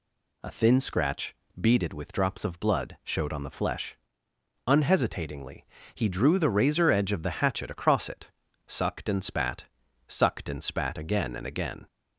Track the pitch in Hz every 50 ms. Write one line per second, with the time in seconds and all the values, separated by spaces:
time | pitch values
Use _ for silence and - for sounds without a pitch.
0 | _ _ _ _ _ _ _ _ - - - - 113 113 127 131 - - - 87
1 | 73 69 69 - - - - _ _ _ _ 95 87 110 123 110 92 76 - 73
2 | 73 - - - 95 92 - - - 95 82 - - 107 95 69 64 - - _
3 | _ - - - 78 71 78 73 71 69 - - 107 85 64 - - - - _
4 | _ _ _ _ _ _ _ _ _ _ _ _ _ - 139 151 147 135 190 165
5 | 131 107 - - 82 71 76 69 67 65 78 - _ _ _ - - - _ -
6 | 113 101 87 92 113 151 175 190 170 127 98 104 120 143 151 170 175 160 113 98
7 | 101 95 104 85 80 90 - - 143 135 - - - - - - - 156 143 -
8 | - - - _ - - _ _ _ _ _ _ _ - - - 92 90 - -
9 | - - 98 98 - - - 80 65 62 64 - - _ _ _ _ _ _ _
10 | _ _ - - 123 95 - - - - 71 69 - - - 80 73 65 65 78
11 | 78 80 101 104 80 60 60 57 57 67 76 92 87 65 50 50 - _ _ _
12 | _ _ _